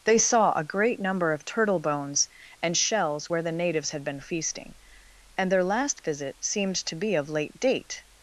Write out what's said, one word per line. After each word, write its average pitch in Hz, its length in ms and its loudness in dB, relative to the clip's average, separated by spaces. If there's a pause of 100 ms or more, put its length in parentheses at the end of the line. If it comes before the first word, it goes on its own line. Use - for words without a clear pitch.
They 220 140 6
saw 220 360 6
a 165 100 0
great 202 360 0
number 190 320 0
of 151 140 -2
turtle 208 340 2
bones 147 480 -2 (320)
and 170 160 0
shells 160 540 0
where 165 160 0
the 165 80 -2
natives 165 400 -2
had 143 140 -8
been 139 160 -6
feasting, - 560 -8 (600)
and 185 140 0
their 185 140 4
last 233 400 -2
visit 143 340 -6
seemed 190 380 -2
to - 180 -6
be 185 220 0
of 143 120 -2
late 151 300 -4
date. - 460 -2 (180)